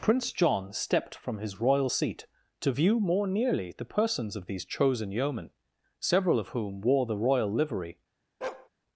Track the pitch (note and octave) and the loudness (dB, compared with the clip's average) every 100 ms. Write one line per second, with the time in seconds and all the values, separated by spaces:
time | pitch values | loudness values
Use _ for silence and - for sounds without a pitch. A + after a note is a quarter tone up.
0 | - B3+ - - E3 G#2 F#2+ - - E3+ | 2 2 0 2 2 2 -2 -6 0 0
1 | - - - G#2+ G#2+ F#2+ A#2+ C#3 C3 - | 0 -8 -6 -4 -6 0 2 4 2 0
2 | A2+ - - _ _ _ C#3+ A#2+ F3 A#3 | -2 -4 -14 _ _ _ -2 4 4 4
3 | F#3+ F#3 G3 G3 B3+ C#3+ F2+ - A#2+ - | 2 0 0 0 0 0 -4 -8 -4 0
4 | A3 - G#2+ G2+ F#2 F#2+ - - C#3 A#2+ | 0 0 -4 -6 -6 -6 -6 2 2 2
5 | G2+ G2+ C#3+ C3 - _ _ _ _ _ | -2 -2 -2 -4 -10 _ _ _ _ _
6 | - F3+ F#3 B2+ G2 B2 G#2 G2 G#2+ C#3 | 0 2 4 2 0 -4 -4 -2 2 2
7 | A#2 G#2 A#2+ C3+ G#2 A2 D3+ G#2+ E2+ - | 2 0 2 2 2 0 0 -2 -6 -10
8 | _ _ _ _ - - - _ _ | _ _ _ _ -10 -10 -20 _ _